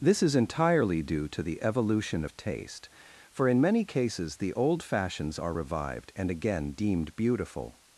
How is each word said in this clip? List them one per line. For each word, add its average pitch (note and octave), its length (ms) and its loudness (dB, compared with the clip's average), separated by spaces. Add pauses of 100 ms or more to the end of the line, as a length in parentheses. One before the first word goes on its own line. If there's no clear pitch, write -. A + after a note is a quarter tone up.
This F#3 200 4
is D3 120 4
entirely B2 680 4
due D2+ 240 -2
to - 160 -6
the D#2+ 180 -4
evolution A2 640 0
of D2 140 -6
taste, - 520 -8 (440)
for C3 160 2
in B2 120 6
many G#3+ 220 4
cases A2+ 540 -4
the F#2+ 160 -2
old D#3 280 0
fashions F2+ 600 -4
are E2+ 160 -4
revived D2 640 -6
and F#2 160 -2
again E2 400 -2
deemed F2 420 -2
beautiful. F2+ 640 -2 (200)